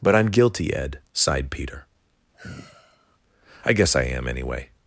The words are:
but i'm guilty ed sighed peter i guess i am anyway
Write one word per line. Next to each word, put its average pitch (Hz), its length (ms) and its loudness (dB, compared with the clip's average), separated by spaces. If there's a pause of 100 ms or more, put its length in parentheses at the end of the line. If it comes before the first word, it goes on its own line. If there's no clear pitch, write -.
but 98 140 4
i'm 110 140 4
guilty 120 440 2
ed 67 260 -6 (140)
sighed 67 380 -2
peter - 340 -10 (1800)
i - 80 2
guess 101 220 4
i 65 100 2
am 62 240 -4
anyway 62 420 -8 (160)